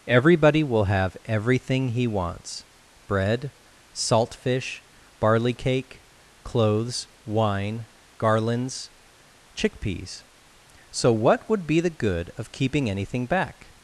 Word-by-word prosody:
Everybody 155 +4 +7
will 115 -7 +2
have 95 -2 0
everything 125 +4 0
he 120 +1 0
wants, 90 -5 -5 0.4
bread, 110 +8 -1 0.4
salt 115 +2 +2
fish, 125 -1 -3 0.4
barley 115 +3 +3
cake, 130 +1 -3 0.4
clothes, 115 +1 0 0.2
wine, 105 0 -1 0.3
garlands, 115 +3 0 0.6
chickpeas. - - -4 0.7
So 125 - +3
what 140 - +3
would 200 -7 0
be 160 +2 +4
the 180 +1 +1
good 95 - -3
of 115 - -10
keeping 135 -3 -1
anything 100 +6 -4
back? - - -3
120 Hz, 110 wpm, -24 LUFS, 110-130 Hz, 0.7 s, Everybody